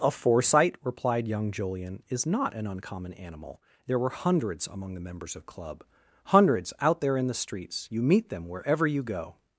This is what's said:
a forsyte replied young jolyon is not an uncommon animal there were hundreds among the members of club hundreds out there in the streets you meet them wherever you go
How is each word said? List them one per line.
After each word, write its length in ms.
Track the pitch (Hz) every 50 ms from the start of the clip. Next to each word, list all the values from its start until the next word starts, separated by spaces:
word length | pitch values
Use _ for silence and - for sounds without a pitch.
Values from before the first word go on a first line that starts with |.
a 80 | 147 143
forsyte 640 | - - - 123 117 120 123 - - 151 165 180 - _ -
replied 440 | 131 120 - - 123 120 120 117
young 240 | 110 107 104 107 107
jolyon 500 | 98 - 101 92 95 92 90 90 95 101 _ _
is 160 | 127 120 -
not 300 | 151 190 262 269 - -
an 100 | 110 107
uncommon 480 | 104 95 92 - - 101 92 90 90 -
animal 480 | - 92 87 82 78 78 71 69 _ _ _ _ _ _
there 140 | - 127 120
were 100 | 123 131
hundreds 560 | - - - 175 185 165 120 101 85 - -
among 300 | - 90 98 95 95 92
the 40 | 87
members 360 | 87 90 90 90 85 82 -
of 100 | 85 -
club 380 | - - - 85 78 76 - - _ _ _ _ _ _ _ _
hundreds 480 | - - 196 202 165 120 92 87 - - _
out 220 | 139 156 170 -
there 160 | 147 139 135
in 100 | 131 131
the 60 | 127 117
streets 540 | - - - 113 95 87 - - - - -
you 120 | 110 113
meet 280 | 120 135 180 226 220 _
them 180 | - 87 85
wherever 380 | 85 87 92 - 139 156 156 165
you 180 | 151 147 143 127
go 320 | - 101 87 80 87 - _ _ _ _